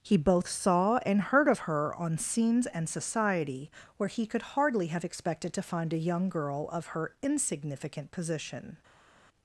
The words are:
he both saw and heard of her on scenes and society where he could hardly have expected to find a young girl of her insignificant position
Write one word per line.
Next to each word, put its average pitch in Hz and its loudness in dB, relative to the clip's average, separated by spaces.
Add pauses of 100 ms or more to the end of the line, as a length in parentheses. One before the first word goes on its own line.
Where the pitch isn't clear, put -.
he 208 4
both 180 4
saw 190 2
and 202 4
heard 277 6
of 247 4
her 151 -2
on 165 -2
scenes 233 2
and 160 -4
society 160 -2 (280)
where 196 -2
he 226 -2
could 226 -2
hardly 247 2
have 160 -2
expected 165 -4
to 196 -4
find 165 -2
a 165 0
young 175 0
girl 147 -4
of 170 -6
her - -4
insignificant 156 -4
position 160 -6 (680)